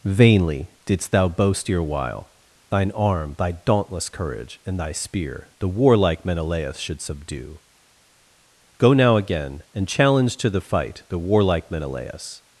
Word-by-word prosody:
vainly 95 - +5
didst - - -2
thou 95 -1 +4
boast 100 +4 0
erewhile 75 -9 -3 0.4
Thine 100 -1 +1
arm, 95 -9 -1
thy 90 -1 -1
dauntless 100 +4 -1
courage, - - -9
and 95 -1 -6
thy 75 -4 -6
spear - - -6
The - - -2
warlike 95 -6 +4
Menelaus 85 -2 -4
should - - -7
subdue! 75 0 -11 1.2
Go 120 +3 +7
now 125 -4 +6
again, 80 -7 -4
and 95 -2 -4
challenge 135 0 +3
to 125 - 0
the 100 -3 -2
fight - - -4
The 90 - -5
warlike 95 -2 +2
Menelaus. 70 -6 -9
95 Hz, 140 wpm, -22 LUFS, 80-105 Hz, 1.2 s, Go